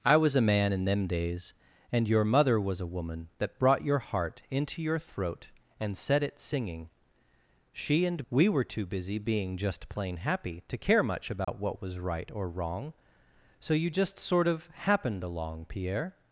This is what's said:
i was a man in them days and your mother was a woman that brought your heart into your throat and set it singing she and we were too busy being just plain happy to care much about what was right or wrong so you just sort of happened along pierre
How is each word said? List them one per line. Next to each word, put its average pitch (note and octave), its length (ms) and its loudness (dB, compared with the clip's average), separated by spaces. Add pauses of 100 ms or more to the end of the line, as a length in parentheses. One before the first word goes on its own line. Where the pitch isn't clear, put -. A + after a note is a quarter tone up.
i C3+ 140 6
was D#3 180 4
a C3+ 60 6
man G#2 320 6
in F#2+ 120 0
them G2+ 200 2
days F2 480 -2 (380)
and A#2 160 2
your G#2+ 180 4
mother A#2+ 340 4
was F#2+ 220 -2
a F2 80 -4
woman E2 480 -6
that - 220 -6
brought C3 240 4
your C#3+ 160 0
heart F2 500 -4
into D3 320 -4
your D#3+ 160 -2
throat - 520 -6 (300)
and G#2 160 -4
set C#3+ 280 0
it - 160 -8
singing F2 500 -4 (840)
she E3 340 0
and F3 240 -2
we D3+ 200 4
were D3 160 2
too G#2+ 200 -4
busy F#2+ 340 -4
being G2+ 380 0
just F#2+ 320 -4
plain F#2 280 -4
happy F2+ 500 -4
to - 100 -6
care G3+ 260 4
much G2+ 280 -2
about G2 300 -4
what G2+ 200 -2
was F2+ 180 -6
right E2+ 340 -4
or G2 160 -4
wrong F2+ 440 -6 (680)
so - 120 -2
you D#3+ 160 2
just F3+ 300 -2
sort F3 300 2
of D#3+ 200 -2 (100)
happened A#2 440 0
along E2 440 -6
pierre G2+ 500 -4 (160)